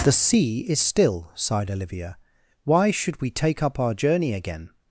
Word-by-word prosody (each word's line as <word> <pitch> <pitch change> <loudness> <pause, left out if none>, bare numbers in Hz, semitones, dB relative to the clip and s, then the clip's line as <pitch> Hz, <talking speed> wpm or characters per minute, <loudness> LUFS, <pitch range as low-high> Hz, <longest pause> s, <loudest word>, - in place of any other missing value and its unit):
'The 140 - +5
sea 135 - +3
is 155 -4 +2
still,' 95 - +2
sighed 105 -2 -2
Olivia. 95 -2 -9 0.5
'Why 175 +7 +4
should 180 -5 -3
we 130 - -3
take 155 +5 -2
up 140 -2 -2
our 120 -2 0
journey 150 - 0
again?' 90 -4 -9
125 Hz, 170 wpm, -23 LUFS, 95-155 Hz, 0.5 s, The